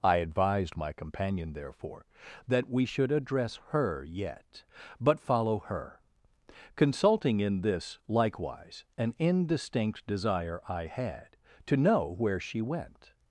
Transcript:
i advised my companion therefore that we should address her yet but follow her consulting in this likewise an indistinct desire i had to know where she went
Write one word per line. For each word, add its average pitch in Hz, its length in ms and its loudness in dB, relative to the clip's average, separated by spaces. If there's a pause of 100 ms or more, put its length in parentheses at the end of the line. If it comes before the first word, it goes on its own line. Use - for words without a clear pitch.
i 90 140 6
advised 92 580 2
my 76 180 -4
companion 85 600 -4
therefore 73 520 -12 (420)
that 123 220 2
we 127 160 2
should 131 260 0
address 135 480 -2 (100)
her 92 340 0
yet 85 600 -8 (360)
but 151 200 4
follow 110 400 2
her - 420 -8 (760)
consulting 147 640 4
in 101 220 0
this 90 460 -2
likewise 107 760 -2 (120)
an 117 220 0
indistinct 160 880 0
desire 90 600 -2
i 85 200 -4
had - 500 -8 (300)
to 139 100 4
know 135 400 2
where 98 220 2
she - 220 -4
went 135 520 -8 (160)